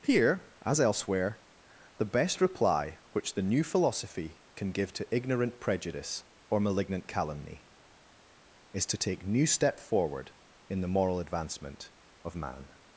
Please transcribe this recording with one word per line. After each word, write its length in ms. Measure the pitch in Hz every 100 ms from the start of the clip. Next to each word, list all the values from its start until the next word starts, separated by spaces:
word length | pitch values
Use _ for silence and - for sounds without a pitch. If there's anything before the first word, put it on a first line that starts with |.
Here, 540 | - 220 120 190 - -
as 160 | - 147
elsewhere, 600 | 120 101 - 95 92 107 - - - - - -
the 80 |
best 360 | 101 120 175 -
reply 560 | 185 - 104 76 73 - -
which 240 | - -
the 80 | -
new 200 | 95 127
philosophy 840 | 160 190 156 - - - 80 - -
can 160 | - 98
give 220 | 95 98
to 220 | - 101
ignorant 440 | 123 127 127 120 -
prejudice 640 | - 135 85 73 - - - - -
or 100 | 107
malignant 480 | 101 98 95 92 -
calumny, 640 | 101 80 73 76 76 - - - - - - - - - - -
is 120 | 98
to 120 | - -
take 280 | - 92
new 200 | 92 113
step 340 | 156 - 139 -
forward 520 | - 107 82 69 65 - - - -
in 100 | 95
the 80 | 90
moral 320 | 95 92 90
advancement 720 | 82 85 80 - 71 76 - - - -
of 140 | 85 85
Man. 340 | 71 65 69 - -